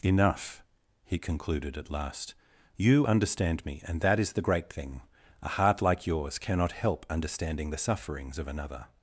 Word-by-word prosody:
"Enough!" 95 -1 +3 0.4
he 90 - -3
concluded 75 -4 -4
at - - -10
last, 75 -2 -6 0.4
"you 130 +9 +6
understand 100 -6 +2
me, 70 +1 -8
and 85 -2 -5
that 100 +2 +5
is 105 -5 +1
the - - 0
great - - +1
thing. 65 -1 -10 0.4
A - - -6
heart 100 +1 +4
like 90 -1 +3
yours 80 -5 -2
cannot 90 -1 0
help - - -1
understanding 80 -1 -3
the 80 - -5
sufferings 70 -2 -3
of 80 -3 -6
another. 70 -3 -9
80 Hz, 165 wpm, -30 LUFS, 75-95 Hz, 0.4 s, you